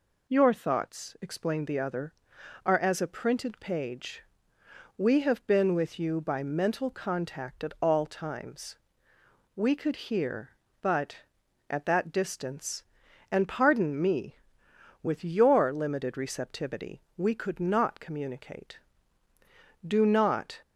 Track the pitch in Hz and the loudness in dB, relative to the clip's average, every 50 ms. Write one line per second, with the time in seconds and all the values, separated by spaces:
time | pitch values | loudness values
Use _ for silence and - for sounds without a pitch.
0 | _ _ _ _ _ _ 254 269 277 254 226 - - 156 135 113 - _ - - | _ _ _ _ _ _ 4 6 6 6 4 2 -2 0 0 0 -2 _ -10 -16
1 | - - - - - 180 - - - 165 156 156 151 143 147 135 135 139 123 123 | -16 -16 -14 -14 -14 -14 -14 -6 -4 -2 -2 -2 -2 -2 -2 -2 -2 -2 -4 -6
2 | 143 156 _ _ _ _ _ - - - - - _ - 190 165 175 190 185 - | -6 -8 _ _ _ _ _ -20 -20 -20 -20 -6 _ 2 2 2 2 0 0 0
3 | 185 165 - - - 233 247 240 - 247 - _ - - 185 156 139 120 123 127 | -2 -6 -6 -2 0 0 0 0 -2 -6 -8 _ -6 -4 -4 -2 -2 -4 -8 -10
4 | - - - - - _ _ _ _ _ _ _ _ - - - - - _ - | -12 -14 -16 -16 -20 _ _ _ _ _ _ _ _ -20 -20 -20 -20 -20 _ 0
5 | 190 226 262 294 277 285 247 - _ - 202 196 196 190 175 170 165 156 - - | 2 4 4 4 4 2 0 0 _ 2 4 4 6 4 4 2 0 -2 -2 -4
6 | 165 160 160 160 156 - 143 135 139 139 147 165 185 208 220 - 269 254 - - | -2 -2 -2 -2 -2 -2 -4 -4 -4 -2 -2 0 0 0 0 -2 -6 -6 -6 -6
7 | - 202 180 175 170 - - 139 131 131 - - - 156 - - - 165 156 156 | -4 -2 -2 -2 -2 -4 -6 -10 -10 -10 -8 -8 -10 -10 -4 0 2 4 4 2
8 | 156 151 - - 165 156 131 120 - 120 - - - - - _ _ _ _ _ | 2 -2 -8 -10 -8 -8 -8 -8 -10 -14 -14 -14 -16 -16 -18 _ _ _ _ _
9 | _ _ _ _ _ _ _ _ _ _ _ 196 202 247 285 285 - 302 269 - | _ _ _ _ _ _ _ _ _ _ _ 0 0 0 0 0 -2 -4 -4 -4
10 | - - 226 196 147 123 107 110 - - _ _ _ _ _ _ - 196 175 147 | -6 -4 -2 0 0 -2 -4 -8 -10 -14 _ _ _ _ _ _ 0 0 0 0
11 | 143 - - - - _ _ _ _ _ _ _ _ _ 139 147 - - 165 175 | 0 -4 -10 -20 -20 _ _ _ _ _ _ _ _ _ -6 -4 0 2 0 2
12 | - 165 - 190 190 185 - - - 127 139 143 - - - - _ _ _ _ | 0 0 -2 -2 -2 -2 -6 -8 -8 -10 -10 -8 -10 -10 -10 -10 _ _ _ _
13 | _ _ - _ _ _ 196 190 196 190 - - 254 285 302 233 175 151 143 139 | _ _ -20 _ _ _ 0 0 0 0 2 4 4 4 6 4 2 0 0 0
14 | 170 196 180 127 - 139 - _ _ _ _ _ _ _ _ _ - - _ _ | 2 2 2 0 -2 -8 -16 _ _ _ _ _ _ _ _ _ -20 -20 _ _
15 | - 165 156 - - 170 165 196 226 269 285 226 147 127 143 151 151 147 143 139 | -4 -4 -4 -4 -4 -4 4 6 6 8 8 6 4 2 0 -2 -2 -2 -2 -2
16 | 131 127 - 135 135 131 - - 127 - - - 156 131 120 107 - - - - | -4 -4 -4 -4 -6 -6 -6 -8 -8 -8 -6 -8 -6 -6 -6 -8 -8 -12 -12 -16
17 | _ _ _ - 175 214 233 226 - 202 170 - 175 175 202 220 233 139 _ - | _ _ _ -2 -2 -2 -2 -2 -4 -6 -4 -2 -2 0 2 2 0 0 _ -10
18 | - - 151 147 143 135 123 131 - - - - - _ - - _ _ _ _ | -12 -10 -8 -6 -6 -8 -8 -12 -14 -16 -16 -16 -16 _ -20 -20 _ _ _ _
19 | _ _ _ _ _ _ _ _ _ _ _ - - _ _ _ - 165 208 214 | _ _ _ _ _ _ _ _ _ _ _ -20 -20 _ _ _ -6 0 4 4
20 | 220 214 208 220 220 196 131 107 - - - - _ _ _ | 6 6 6 4 4 4 2 0 -4 -10 -16 -20 _ _ _